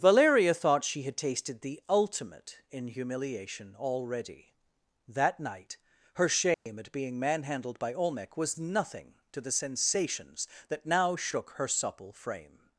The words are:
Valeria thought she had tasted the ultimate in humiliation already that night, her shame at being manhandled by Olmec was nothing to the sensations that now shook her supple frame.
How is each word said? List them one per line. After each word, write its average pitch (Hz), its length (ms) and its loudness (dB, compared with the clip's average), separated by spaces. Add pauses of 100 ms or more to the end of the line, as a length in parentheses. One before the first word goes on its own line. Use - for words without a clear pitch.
Valeria 208 540 8
thought 143 280 4
she 143 200 -6
had 131 160 -6
tasted 127 420 -4
the 139 300 -8
ultimate 190 800 -2
in 123 180 -8
humiliation 123 880 -8
already 120 760 -6 (520)
that 135 320 0
night, 101 380 -8 (380)
her 180 140 4
shame 160 500 0
at 110 120 -14
being 127 300 -6
manhandled 135 580 -2
by 120 140 -2
Olmec 147 460 -4
was 156 200 -4
nothing 165 580 -4 (160)
to 135 100 -8
the 131 100 -6
sensations 135 960 -2 (220)
that 151 160 -4
now 180 300 2
shook - 420 -4
her 135 100 -2
supple 98 460 -6
frame. 80 460 -10 (180)